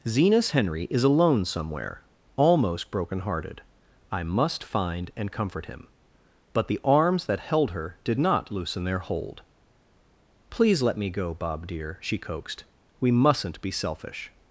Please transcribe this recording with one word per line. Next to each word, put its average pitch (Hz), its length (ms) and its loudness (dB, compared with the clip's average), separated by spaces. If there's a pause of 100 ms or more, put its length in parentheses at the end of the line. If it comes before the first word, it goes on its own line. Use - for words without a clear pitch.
"Zenas 190 460 4
Henry 90 400 0
is 123 120 2
alone 139 420 4
somewhere, 78 600 -6 (320)
almost 135 520 4
broken 95 320 -4
hearted; 87 420 -6 (500)
I 87 100 -4
must 104 400 0
find 87 540 -4
and 104 120 -6
comfort - 360 -6
him." - 260 -16 (640)
But 110 160 2
the 104 160 0
arms 160 400 4
that 98 160 -2
held 156 300 0
her 85 340 -8
did 117 160 0
not 165 320 0
loosen 92 320 -4
their 92 160 -2
hold. - 420 -6 (1120)
"Please 208 320 4
let 117 160 2
me 101 100 -2
go, 90 240 -4
Bob 82 320 -6
dear," 80 380 -8
she 104 160 -4
coaxed. - 460 -10 (360)
"We 127 100 4
mustn't 120 520 4
be 95 80 -4
selfish." - 600 -8 (200)